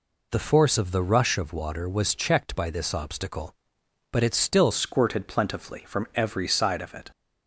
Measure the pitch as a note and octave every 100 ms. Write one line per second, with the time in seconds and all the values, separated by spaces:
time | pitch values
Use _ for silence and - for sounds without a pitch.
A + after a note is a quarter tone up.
0 | _ _ _ G#2+ - D3+ D3 - F#2 F#2
1 | F2+ A#2 B2 - D#2 D#2 D#2 D#2 F2+ G2
2 | G2+ - - D#3+ - - E2+ E2+ E2 D#2+
3 | B1 - - - D2 _ _ _ _ _
4 | _ A#2+ A#2 - - F#3+ C#3 - - -
5 | A#2 G#2+ - - G#2 F#2 - - - G2+
6 | A2 - A2 F#2+ F2 - G#2 F2 E2+ -
7 | - _ _ _